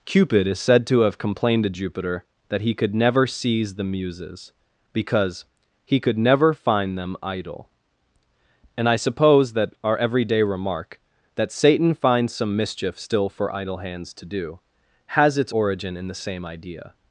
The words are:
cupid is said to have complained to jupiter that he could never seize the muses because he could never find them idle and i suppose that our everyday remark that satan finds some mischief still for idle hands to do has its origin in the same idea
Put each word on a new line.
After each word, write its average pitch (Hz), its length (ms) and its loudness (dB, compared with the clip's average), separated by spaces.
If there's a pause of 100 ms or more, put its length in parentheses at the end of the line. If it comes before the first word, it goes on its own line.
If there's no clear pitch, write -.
cupid 117 420 4
is 98 120 -2
said 120 280 4
to 123 140 4
have 104 160 2
complained 113 460 0
to 104 60 0
jupiter 90 540 -6 (260)
that 101 120 -2
he 113 120 -2
could 104 220 -2
never 123 320 4
seize 113 480 -4
the 104 80 -6
muses 87 680 -8 (420)
because 101 520 -2 (400)
he 135 140 0
could 117 180 0
never 139 360 4
find 98 440 -2
them 92 240 -8
idle 92 480 -10 (1080)
and 117 120 2
i 117 60 4
suppose 139 580 4
that 107 200 -2 (100)
our 110 140 0
everyday 113 460 0
remark 95 560 -4 (360)
that 110 160 -2
satan 156 420 4
finds 120 400 0
some 104 220 -4
mischief 101 440 -4
still 101 300 -2
for - 240 -4
idle 95 240 -8
hands 90 380 -10
to - 100 -18
do 85 340 -8 (480)
has 147 300 4
its 139 140 -2
origin 98 480 -2
in 92 120 -8
the 92 60 -8
same 90 300 -8
idea 82 500 -14 (160)